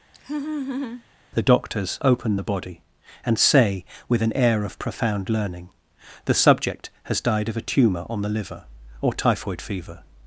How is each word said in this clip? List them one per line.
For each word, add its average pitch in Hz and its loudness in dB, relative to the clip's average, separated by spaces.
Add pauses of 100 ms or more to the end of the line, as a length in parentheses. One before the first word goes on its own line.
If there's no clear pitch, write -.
(1300)
The 113 0
doctors 110 2
open 120 2
the 98 -2
body, 92 -4 (420)
and 113 2
say, 101 4 (220)
with 117 2
an 113 2
air 113 2
of 104 -8
profound 107 -2
learning, 92 -4 (560)
'The 127 2
subject - 2 (140)
has - -4
died 107 0
of 107 -4
a 110 -4
tumour 95 2
on 110 -4
the 104 -2
liver, 101 -6 (360)
or 127 0
typhoid 107 -2
fever.'" 90 -8 (260)